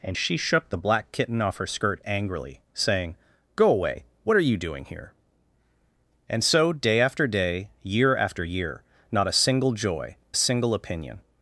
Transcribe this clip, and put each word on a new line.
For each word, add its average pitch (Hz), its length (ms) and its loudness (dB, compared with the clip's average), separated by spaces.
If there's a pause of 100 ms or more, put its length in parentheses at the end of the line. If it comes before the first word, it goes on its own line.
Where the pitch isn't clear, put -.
And 92 140 -6
she - 220 -2
shook - 320 0
the 92 80 -4
black 104 340 0
kitten 117 300 -2
off 98 160 0
her 92 80 -4
skirt - 380 -2
angrily, 92 580 -4 (120)
saying: 90 420 -2 (400)
"Go 214 140 6
away! 85 340 0 (200)
What 220 120 2
are 202 40 6
you 127 180 2
doing 78 280 -6
here?" - 280 -14 (1160)
And 113 140 0
so 165 280 4
day 117 280 2
after 135 280 2
day, 95 420 0 (120)
year 120 340 2
after 98 280 -2
year 85 400 -6 (280)
not 98 160 2
a 90 40 -2
single 131 400 2
joy, 90 440 -4 (140)
a - 40 -18
single 120 400 0
opinion. 80 460 -8 (220)